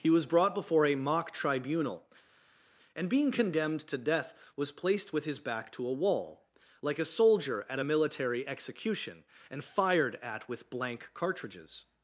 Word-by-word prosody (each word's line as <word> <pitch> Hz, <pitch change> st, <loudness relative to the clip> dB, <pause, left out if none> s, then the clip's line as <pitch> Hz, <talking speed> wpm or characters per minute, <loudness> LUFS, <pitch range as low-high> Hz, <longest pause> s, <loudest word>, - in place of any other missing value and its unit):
He -, -, +3 dB
was 165 Hz, -1 st, +6 dB
brought 175 Hz, +5 st, +4 dB
before 165 Hz, -6 st, +3 dB
a 145 Hz, -1 st, +3 dB
mock 150 Hz, +5 st, 0 dB
tribunal, 140 Hz, +3 st, -1 dB, 0.9 s
and 180 Hz, +4 st, -3 dB
being 270 Hz, +5 st, +3 dB
condemned 160 Hz, -10 st, +1 dB
to -, -, -2 dB
death 155 Hz, +5 st, 0 dB, 0.2 s
was 145 Hz, 0 st, -2 dB
placed 190 Hz, +4 st, 0 dB
with 150 Hz, -, 0 dB
his 150 Hz, -3 st, -4 dB
back 115 Hz, -3 st, -5 dB
to 125 Hz, -, -6 dB
a 130 Hz, -, -1 dB
wall, 130 Hz, -, -1 dB, 0.3 s
like 150 Hz, 0 st, -2 dB
a 160 Hz, -, 0 dB
soldier 205 Hz, -2 st, +4 dB
at 130 Hz, -, -4 dB
a 135 Hz, -, 0 dB
military 140 Hz, -3 st, +1 dB
execution, 135 Hz, -, -4 dB, 0.3 s
and 140 Hz, +2 st, -9 dB
fired 185 Hz, -5 st, +3 dB
at 110 Hz, -3 st, -7 dB
with 120 Hz, -, -10 dB
blank 125 Hz, -2 st, -6 dB
cartridges. 135 Hz, -, -6 dB
150 Hz, 165 wpm, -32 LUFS, 130-170 Hz, 0.9 s, was